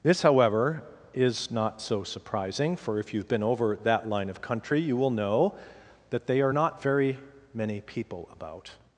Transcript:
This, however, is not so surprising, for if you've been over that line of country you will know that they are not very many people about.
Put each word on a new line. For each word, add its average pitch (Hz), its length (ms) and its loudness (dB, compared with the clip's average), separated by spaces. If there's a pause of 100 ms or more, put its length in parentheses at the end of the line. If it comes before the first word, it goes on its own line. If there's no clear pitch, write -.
This, 170 200 4
however, 131 600 4 (300)
is 127 380 0
not 110 280 -2
so 104 240 -2
surprising, 107 720 -4
for 110 240 -4
if - 140 -8
you've 104 140 -2
been 110 160 0
over 110 400 0
that 113 260 2
line 101 200 -2
of 92 120 -10
country 131 400 -2
you 143 160 0
will 131 140 2
know 113 420 2 (560)
that 120 160 -4
they 135 160 2
are 135 120 2
not 151 300 0
very 135 380 2 (340)
many 107 280 -4
people 104 520 -8
about. 80 380 -14 (280)